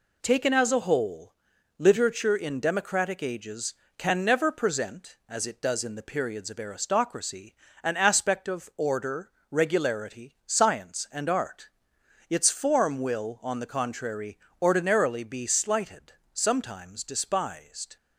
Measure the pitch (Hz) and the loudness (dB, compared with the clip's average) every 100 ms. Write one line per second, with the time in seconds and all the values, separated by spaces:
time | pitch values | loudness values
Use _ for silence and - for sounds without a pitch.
0 | _ _ - 262 269 262 247 254 185 147 | _ _ 2 2 4 2 4 2 4 2
1 | 107 82 85 _ _ _ _ - 170 202 | 2 -6 -16 _ _ _ _ 4 6 6
2 | 240 226 220 208 156 135 151 190 - 190 | 2 2 0 0 -2 0 0 0 -2 -2
3 | 185 185 135 120 107 110 113 - _ - | -2 -4 -6 -6 -10 -8 -10 -10 _ -4
4 | - 185 190 254 311 302 214 135 107 156 | 0 0 2 2 2 0 -2 0 -4 -8
5 | - - _ 113 113 113 131 117 117 107 | -20 -20 _ -6 -6 -4 -2 -2 -4 -8
6 | - 147 123 107 98 110 104 98 - 202 | -6 -4 -4 -6 -8 -10 -10 -8 0 0
7 | 240 123 - 95 104 _ - - 165 170 | 0 -6 -10 -10 -16 _ -20 -8 -6 4
8 | 196 196 - 190 - 180 - - 147 131 | 4 4 2 0 -2 -8 -10 -2 0 0
9 | 135 139 190 _ _ 143 160 175 143 110 | -2 -6 -10 _ _ 2 4 4 2 -2
10 | 107 120 123 _ - - 226 131 90 - | -6 -12 -18 _ -4 4 4 4 -8 -10
11 | - 143 147 180 120 - - _ _ _ | -8 -4 -2 0 -2 -8 -20 _ _ _
12 | _ _ _ 165 - - 277 294 175 139 | _ _ _ 2 2 2 2 4 2 0
13 | 131 117 107 117 127 123 120 135 123 113 | -2 -2 -4 -6 -6 -6 -4 -4 -4 -4
14 | 120 107 104 101 _ _ 175 185 180 214 | -8 -6 -10 -14 _ _ 4 4 4 4
15 | 147 120 113 127 120 - - 214 196 - | 2 0 -8 -8 -2 -2 2 -2 -2 -14
16 | - _ _ - - 262 170 95 90 104 | -20 _ _ -2 0 0 -2 -12 -14 -14
17 | - 135 - 190 147 80 76 - - - | -6 -6 -2 -2 -2 -8 -16 -14 -14 -16
18 | _ | _